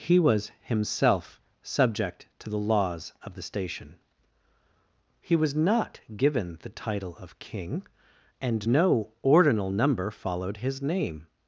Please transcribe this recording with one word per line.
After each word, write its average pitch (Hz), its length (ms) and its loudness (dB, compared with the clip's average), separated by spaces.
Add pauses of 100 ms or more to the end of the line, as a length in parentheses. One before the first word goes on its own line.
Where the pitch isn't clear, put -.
He 175 140 4
was 123 340 2 (100)
himself 107 760 0 (220)
subject 110 640 -2 (140)
to - 100 -10
the 104 80 -2
laws 104 640 0
of 92 140 -14
the 90 80 -12
station. 87 540 -8 (1200)
He - 140 2
was 156 180 2
not 175 460 0 (180)
given 104 460 0
the - 60 -10
title 95 500 -6
of 92 180 -16
king, 104 460 -8 (580)
and 113 280 -2
no 135 420 2 (140)
ordinal 135 480 4
number 104 420 0
followed 92 460 -6
his 135 260 -6
name. 135 460 -4 (200)